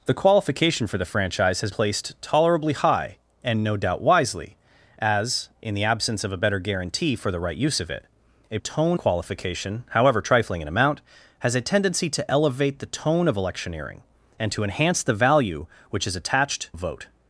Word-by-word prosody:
The 130 - +4
qualification 165 - +3
for 100 - -4
the 90 - -3
franchise 95 -2 0
has 105 - -3
placed 105 +1 -3
tolerably 155 0 +3
high, - - +1 0.2
and 115 -3 0
no 105 -1 -1
doubt 100 - -2
wisely, - - +2 0.4
as, 110 +2 0
in 110 -2 -6
the 100 +1 -1
absence 110 -1 0
of 100 - -4
a 95 - -6
better 100 +1 +1
guarantee 100 - -2
for 105 - -4
the 90 - -5
right 85 -1 -4
use 140 -2 +1
of 85 -4 -7
it, - - -8 0.4
a - - -4
tone 170 +3 0
qualification, 95 - -3
however 140 +1 +4
trifling 110 -9 +2
in 75 - -9
amount, 130 - +2 0.4
has 125 0 0
a 125 - +2
tendency 185 - +1
to 150 - -3
elevate 140 -1 +1
the - - -9
tone 165 +2 0
of 150 - +2
electioneering, 90 -5 -6 0.4
and 110 -2 -2
to 105 - -2
enhance 155 - +1
the 130 - +1
value 120 - +3 0.2
which - - -3
is - - -2
attached - - 0
a - - -18
vote. - - -8
110 Hz, 185 wpm, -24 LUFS, 95-145 Hz, 0.4 s, The